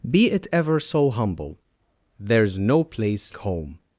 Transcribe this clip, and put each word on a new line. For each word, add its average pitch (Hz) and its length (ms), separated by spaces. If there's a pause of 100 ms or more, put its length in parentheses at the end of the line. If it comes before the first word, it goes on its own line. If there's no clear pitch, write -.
"Be 196 220
it 190 200
ever 156 280
so 143 320
humble, 90 480 (600)
there's 104 380
no 123 260
place 107 540
home." 82 420 (200)